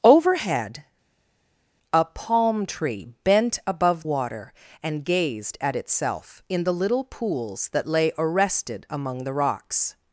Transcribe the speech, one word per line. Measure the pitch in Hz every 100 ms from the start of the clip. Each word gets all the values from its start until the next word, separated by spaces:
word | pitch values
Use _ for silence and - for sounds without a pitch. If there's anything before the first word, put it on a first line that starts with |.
Overhead, | 220 311 330 359 208 135 104 120 - _ _ _ _ _ _ _ _ _ _
a | 165
palm | 160 - - 233 226 214 196
tree | - 151 104 117 -
bent | 185 208 233 - -
above | 170 175 170
water | 160 139 120 113 101 _ - -
and | 160 151
gazed | 143 180 160 110 104 -
at | 143
itself | 127 - - 135 87 - - _
in | 180
the | 175
little | 175 196 247
pools | 262 - 226 143 113 95 -
that | 147 -
lay | 160 160 165
arrested | 160 180 196 - - 104 -
among | 147 139 127
the | 131
rocks. | 135 143 104 _ - - - _